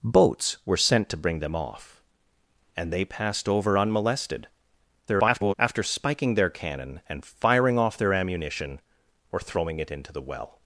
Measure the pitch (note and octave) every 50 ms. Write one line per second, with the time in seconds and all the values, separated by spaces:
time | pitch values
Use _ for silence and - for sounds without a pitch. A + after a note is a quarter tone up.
0 | - A2+ A#2+ F#3 F#3 - - - - - - - _ - F#2 E2 - - B2+ A2+
1 | G2+ - - D#2 - E2+ E2 D#2 D2+ D2+ D#2+ E2 D2+ A#1+ G#1 - - - - _
2 | _ _ _ _ _ _ _ _ _ _ _ _ _ _ _ - F2 E2 E2+ F2+
3 | G2 - - - G#2+ G#2+ G2+ - - G#2 G2+ G#2 G2 G#2 G2 G2 G2+ A2 G#2+ G#2+
4 | G#2 A2+ C3 C#3 - - - A#1 - - _ _ _ _ _ _ _ _ _ _
5 | _ - A2 G2 G#2+ A2+ B2 - G#2 G2+ G2 - A#2 A#2 - - G2 - - -
6 | - C#3+ D3 - C#3+ B2+ A2+ G#2 F#2+ F2 - - - D#2+ C#2+ C2+ C2 C2+ C#2 E2+
7 | _ - D#2+ C#2+ - - - _ - A2+ B2 B2+ B2+ B2+ A#2+ A#2+ A#2 A2 - -
8 | A2 G2 G2 F#2+ F#2 F#2 F2+ E2+ D#2 D2 - - D#2+ C#2+ C#2 - _ _ _ _
9 | _ _ _ _ _ _ - E2+ - - - F2+ E2 E2 D#2+ D#2 D#2 - D2 C#2+
10 | C#2 - D2+ D2 C2 C2+ C#2 - - - - _ _